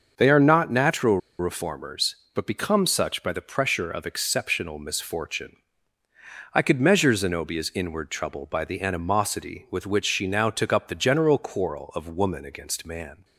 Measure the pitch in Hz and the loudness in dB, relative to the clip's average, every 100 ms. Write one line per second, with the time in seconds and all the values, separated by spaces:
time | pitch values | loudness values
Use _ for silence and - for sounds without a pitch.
0 | _ - 127 147 143 160 165 123 147 - | _ 2 6 8 8 6 4 2 2 2
1 | 117 95 _ - 87 - 85 71 71 76 | 2 2 _ -4 -4 -4 -6 -6 -12 -4
2 | - - _ - 98 107 - 208 185 - | -4 -4 _ -6 -4 -6 2 2 2 0
3 | 80 - 92 87 - - 131 - 85 85 | -2 -2 -6 -6 -4 -2 0 -2 -4 -6
4 | - - - 131 - - 87 76 73 - | -8 -6 -4 -4 -2 -4 -4 -8 -8 -8
5 | - 85 76 - - _ _ _ _ _ | -6 -8 -6 -10 -12 _ _ _ _ _
6 | _ _ - - - - 143 139 143 196 | _ _ -20 -20 -2 0 2 4 6 6
7 | 151 104 95 85 80 82 78 98 87 80 | 4 4 0 -2 -2 -4 -4 -4 -4 -6
8 | 73 - 82 - 71 80 80 90 95 87 | -8 -6 -6 -8 -6 -6 -4 -4 -4 -4
9 | 85 104 101 - 82 85 - 92 98 101 | 0 2 2 -4 -8 -14 -6 -6 -2 -2
10 | - - 98 101 110 - 110 107 - 85 | 0 -2 -2 0 0 0 0 0 0 -2
11 | 127 147 156 139 - 104 90 71 71 85 | 0 2 4 2 0 -4 -4 -4 -10 -10
12 | 80 82 98 76 69 71 73 - 85 82 | -8 -2 -2 -2 -10 -14 -10 -10 -8 -10
13 | 78 73 _ | -10 -16 _